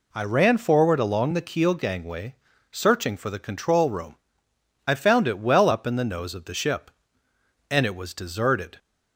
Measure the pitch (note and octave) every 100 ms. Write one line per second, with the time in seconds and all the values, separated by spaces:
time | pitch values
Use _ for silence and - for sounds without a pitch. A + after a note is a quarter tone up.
0 | _ A2 G#2 B2 G3+ A#3 - D3+ D#3+ D#3
1 | G#2+ G#2 C3 E3+ E3+ E3 E3+ F3+ A2 F#2
2 | E2 E2 G#2+ - _ _ _ - G3 A#3
3 | B2+ G2+ G#2+ G2 - G2 - E3+ D#3 F#2+
4 | D#2 - _ _ _ _ _ _ - C#3
5 | G3+ A#3+ D3+ G2 A2 D3+ G3 A2 A#2+ B2
6 | B2 F2 F2 F#2 E2 F2 D3+ B2 - _
7 | _ _ _ _ _ _ _ C#3+ A#2 F#2
8 | F2+ - F2+ F2+ A#2+ A#2+ D#2 - _ _
9 | _